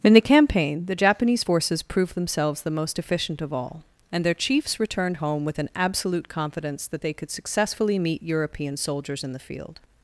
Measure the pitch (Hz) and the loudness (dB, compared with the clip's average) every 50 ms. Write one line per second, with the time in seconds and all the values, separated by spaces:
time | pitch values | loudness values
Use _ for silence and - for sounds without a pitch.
0 | - 214 220 226 - - 277 302 302 - - 196 156 143 147 160 175 185 190 180 | 8 10 10 10 10 8 8 8 8 6 4 0 0 0 -2 -4 -4 -6 0 4
1 | 196 196 208 - 247 240 240 226 - - 175 165 - - 170 160 - - - 190 | 4 4 4 4 2 0 0 0 2 2 2 2 2 0 -2 -4 -4 -2 0 0
2 | 185 170 - 180 175 160 - 160 147 151 147 - - 165 156 156 160 156 - - | 0 0 -2 -4 -4 -2 -2 0 0 0 -2 -4 -6 -4 -4 -2 -4 -4 -6 -8
3 | 165 - 180 170 - - 160 143 160 143 151 127 123 - - 160 - _ _ _ | -4 -2 -2 -2 -2 -6 -6 -6 -6 -6 -4 -6 -6 -8 -12 -16 -18 _ _ _
4 | _ _ - 175 165 170 170 - - - 262 294 - - - - 220 - - 202 | _ _ -4 0 0 0 0 0 0 0 0 0 0 -2 -2 -2 -2 -2 -2 -2
5 | 185 180 180 151 160 151 151 147 147 151 147 - 147 - _ 175 180 185 190 - | -2 -2 -2 -2 -2 -2 -2 -2 -2 -4 -4 -4 -6 -6 _ -2 -2 -2 -2 -2
6 | - 190 180 170 - _ - 165 151 151 - 165 156 147 143 139 - - - 151 | -2 -2 -2 -2 -4 _ -6 -4 -4 -4 -6 -6 -6 -6 -8 -8 -8 -8 -8 -4
7 | - 160 151 - 160 - - - - - - 208 214 208 - - 220 208 208 190 | -4 -6 -6 -6 -10 -10 -10 -10 -8 -2 0 0 0 0 0 0 0 2 2 2
8 | 170 165 160 - - 165 160 156 151 151 - - 151 143 139 143 - - 143 143 | 0 0 -2 -4 -4 -4 -2 -2 -2 -4 -4 -6 -6 -6 -4 -4 -4 -4 -4 -6
9 | 143 - 143 139 - 135 127 131 - - 135 135 - - 160 - _ _ _ _ | -6 -6 -8 -8 -8 -10 -10 -12 -12 -12 -12 -12 -12 -14 -16 -20 _ _ _ _